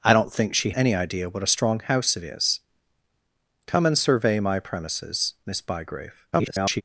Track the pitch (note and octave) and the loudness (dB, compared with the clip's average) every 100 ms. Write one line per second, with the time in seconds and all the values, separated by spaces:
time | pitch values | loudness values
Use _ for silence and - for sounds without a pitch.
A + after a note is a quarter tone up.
0 | A2 A2 - - G#2+ - G#2+ A2 C3 F#2+ | 6 4 4 0 0 0 -2 2 2 2
1 | F2+ F#2 F2+ F#2+ G2 - A2+ A2 - C3 | 0 -2 -4 -4 -2 2 2 0 0 0
2 | - - E2+ - - - _ _ _ _ | 0 -4 -6 -4 -2 -2 _ _ _ _
3 | _ _ _ _ _ _ - F3 E3+ D3+ | _ _ _ _ _ _ -2 2 2 2
4 | - B2+ A2+ G#2+ G2 F#2+ - F2+ D#2+ - | 2 2 2 2 0 -2 -4 -8 -6 -10
5 | - A2 - - - F#2+ - F2 D#2+ C#2 | -8 -4 -4 -6 -8 -8 -6 -6 -6 -10
6 | - - _ - D2+ F#2+ G2 - | -12 -18 _ 0 0 0 0 0